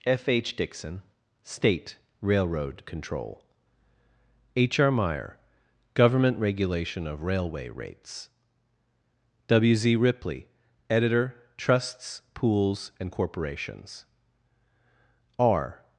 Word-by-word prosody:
F 125 0 0
H. 120 -2 +1
Dixon, 90 -1 -7 0.4
State - - -1 0.2
Railroad 85 -9 -1
Control. - - -9 1.1
H 125 +2 +2
R. 140 -1 +7
Meyer, 100 - -2 0.6
Government 125 -1 +5
Regulation 95 -4 -2
of 75 0 -8
Railway 85 -7 -3
Rates. - - -13 1.2
W 115 0 +6
Z. 115 +1 +3
Ripley 115 - 0 0.4
(editor), 120 +2 +2 0.2
Trusts, 125 0 -1
Pools, 100 -4 0
and 90 -1 -7
Corporations. 80 -6 -6 1.3
R. - - +2
105 Hz, 85 wpm, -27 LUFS, 90-120 Hz, 1.3 s, R